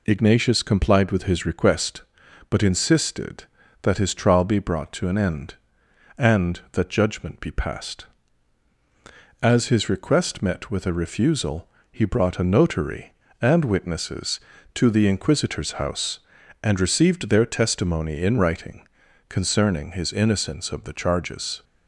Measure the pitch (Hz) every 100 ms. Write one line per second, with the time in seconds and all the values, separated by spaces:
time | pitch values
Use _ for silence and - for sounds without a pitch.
0 | - 101 107 117 - 113 - 98 - 98
1 | 95 95 98 85 85 - 104 76 - -
2 | _ _ - - _ 101 101 90 - 160
3 | - - 50 - - _ _ _ 104 95
4 | 98 - 104 90 90 104 - 80 69 -
5 | 92 101 98 76 67 - _ _ _ _
6 | _ - 120 107 87 85 - - 90 -
7 | 110 - - - - - 87 - - -
8 | - _ _ _ _ _ _ _ _ _
9 | - - _ _ 117 120 - 117 - 98
10 | - 151 - - 98 85 - 95 95 85
11 | 82 - 131 147 76 80 - _ _ -
12 | 107 123 90 - 90 104 165 - 71 55
13 | - _ _ _ 120 170 135 95 87 80
14 | - - - - _ - _ - 123 107
15 | 104 95 - 151 113 - 76 - 73 -
16 | - - _ _ - - 107 95 92 -
17 | 170 180 104 110 120 - 110 - 90 80
18 | 80 76 92 123 87 85 - - _ _
19 | _ _ _ - 90 - 104 82 76 85
20 | 80 104 110 101 - - - - - -
21 | 90 87 - - - - _ _